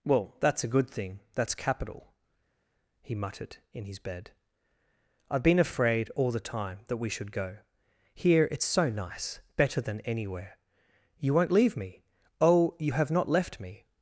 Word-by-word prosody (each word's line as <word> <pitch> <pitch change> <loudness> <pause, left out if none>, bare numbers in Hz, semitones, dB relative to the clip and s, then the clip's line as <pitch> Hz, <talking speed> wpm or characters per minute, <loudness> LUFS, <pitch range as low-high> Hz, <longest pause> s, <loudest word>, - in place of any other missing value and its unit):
"Well, - - +1
that's - - +2
a 120 0 -5
good 135 -2 +3
thing, 95 -2 -8 0.2
that's - - 0
capital!" - - -5 0.9
he - - -8
muttered 100 -3 -8
in 115 - -10
his 100 -1 -11
bed. 90 -2 -10 1.0
"I've 135 -3 -1
been 170 +2 +6
afraid 115 -8 +2
all 130 -3 +1
the 115 - -2
time 100 -1 -7
that 120 - -3
we 115 0 -4
should 100 0 -6
go. 95 0 -6 0.6
Here 165 -3 +5
it's 150 - -1
so 175 -6 +3
nice, 105 -6 -7 0.2
better - - +3
than 105 0 -5
anywhere... 100 -5 -6 0.6
You 140 +1 +1
won't 175 +1 +4
leave 220 +5 +5
me? 95 -2 -10 0.4
Oh, 170 +1 +6
you 150 -3 -1
have 155 +2 +1
not 175 -1 +1
left 175 +3 0
me!" 90 -1 -14
120 Hz, 165 wpm, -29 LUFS, 100-155 Hz, 1.0 s, been